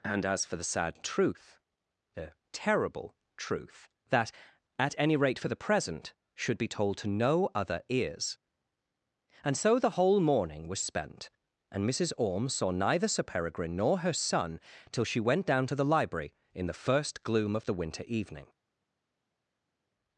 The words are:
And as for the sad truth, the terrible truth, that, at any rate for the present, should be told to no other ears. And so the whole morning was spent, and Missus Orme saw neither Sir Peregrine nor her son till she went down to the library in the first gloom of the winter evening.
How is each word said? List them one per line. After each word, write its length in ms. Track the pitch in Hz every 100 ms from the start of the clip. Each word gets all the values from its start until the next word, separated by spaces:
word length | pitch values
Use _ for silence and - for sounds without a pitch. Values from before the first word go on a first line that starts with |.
And 220 | 104 101
as 200 | 95 95
for 100 | -
the 80 | 85
sad 400 | 87 98 82 -
truth, 560 | - - 175 - - _ _ _ _ _ _
the 160 | - 80 _ _
terrible 640 | - 208 208 95 - - _ _ -
truth, 520 | - 78 60 - - _ _
that, 220 | 123 113 - - _ _ -
at 160 | 139 -
any 180 | 151
rate 240 | 151 135 -
for 120 | 147
the 80 | 117
present, 560 | - 208 92 78 - _ _
should 220 | - - 113
be 120 | 110
told 280 | - 101 98
to 100 | 104
no 400 | 101 120 165 196
other 300 | - 95 85 -
ears. 480 | 127 82 - - - _ _ _ _ _ _ _ _ _ -
And 140 | 143 135
so 220 | 214 247
the 180 | 233 180
whole 240 | 185 202
morning 460 | 156 131 85 76 82
was 120 | 95
spent, 500 | - - 73 - - _ _ _ _
and 140 | 101
Missus 280 | 104 131 175 -
Orme 320 | 110 90 135
saw 220 | - 98
neither 380 | 92 101 151 208
Sir 140 | -
Peregrine 540 | - 90 82 - 82 87
nor 220 | 117 185
her 140 | 175
son 480 | - - 170 87 80 - - -
till 140 | -
she 160 | 110 120
went 240 | 110 160
down 220 | 180 131 131
to 80 |
the 100 | 139
library 480 | 139 156 110 85 73 _ _
in 120 | 92 90
the 60 |
first 500 | - - 135 147 -
gloom 320 | - 113 107
of 100 | 110
the 80 | -
winter 320 | 92 82 - -
evening. 400 | 113 98 76 69 _ _ _ _ _ _ _ _ _ _ _ _ _ _ _ _